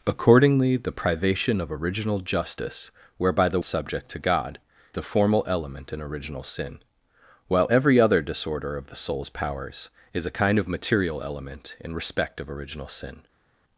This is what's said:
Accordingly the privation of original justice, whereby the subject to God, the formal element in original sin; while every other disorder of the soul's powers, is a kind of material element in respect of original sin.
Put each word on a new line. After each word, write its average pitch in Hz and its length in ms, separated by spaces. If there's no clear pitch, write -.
Accordingly 131 680
the - 140
privation 92 680
of 78 100
original 98 500
justice, - 680
whereby 90 320
the 90 120
subject 76 480
to - 80
God, 69 400
the 90 100
formal 104 460
element 71 440
in 76 80
original 71 440
sin; - 340
while 90 220
every 131 280
other 104 220
disorder 73 560
of 71 120
the - 80
soul's 69 340
powers, 71 580
is 85 140
a - 120
kind 104 200
of 95 100
material 87 540
element 69 580
in 82 140
respect - 440
of 73 120
original 71 380
sin. - 340